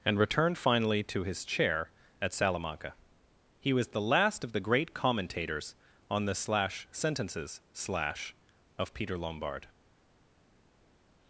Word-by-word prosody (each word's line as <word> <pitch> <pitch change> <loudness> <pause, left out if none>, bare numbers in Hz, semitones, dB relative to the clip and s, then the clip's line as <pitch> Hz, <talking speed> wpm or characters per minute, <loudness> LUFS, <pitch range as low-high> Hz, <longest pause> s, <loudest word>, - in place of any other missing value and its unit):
and 105 -1 +4
returned 155 +11 +4
finally 110 -6 +4
to 100 -2 -3
his 90 -3 -4
chair - - +2 0.3
at - - 0
Salamanca. 85 -6 -1 0.7
He 135 - +2
was 125 -3 +2
the 110 - -2
last 205 - +4
of 115 - -7
the 105 - +1
great 125 - +2
commentators 90 - -1 0.3
on 105 0 +1
the 100 -1 0
slash 95 -1 0
Sentences 140 - -3
slash - - -3 0.4
of - - -3
Peter 90 - -4
Lombard. 80 -2 -6
105 Hz, 125 wpm, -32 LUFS, 90-125 Hz, 0.7 s, and